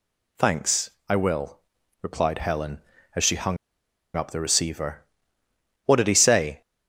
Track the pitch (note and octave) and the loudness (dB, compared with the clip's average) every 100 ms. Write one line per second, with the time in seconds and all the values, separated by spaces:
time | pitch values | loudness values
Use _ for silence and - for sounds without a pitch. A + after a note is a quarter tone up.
0 | _ _ _ _ B2 D#2 - - - _ | _ _ _ _ 0 2 -2 -4 -6 _
1 | - G2+ F#2+ D#2 C#2+ - _ _ _ _ | -2 0 0 -2 -6 -14 _ _ _ _
2 | E2+ - D#2 D#2 - D2+ D2+ C#2+ _ _ | -12 -2 -2 0 -4 -4 -6 -10 _ _
3 | _ - - E2+ F#2+ F2+ _ _ _ _ | _ -2 -2 -2 -4 -6 _ _ _ _
4 | _ E2+ D#2 E2 D#2+ - E2 D#2+ D2+ - | _ -8 -6 -6 -2 0 -2 -6 -8 -8
5 | _ _ _ _ _ _ _ _ - C3 | _ _ _ _ _ _ _ _ 2 4
6 | G#2 G2 - A2 D2+ C#2+ _ _ | 4 4 6 4 2 -8 _ _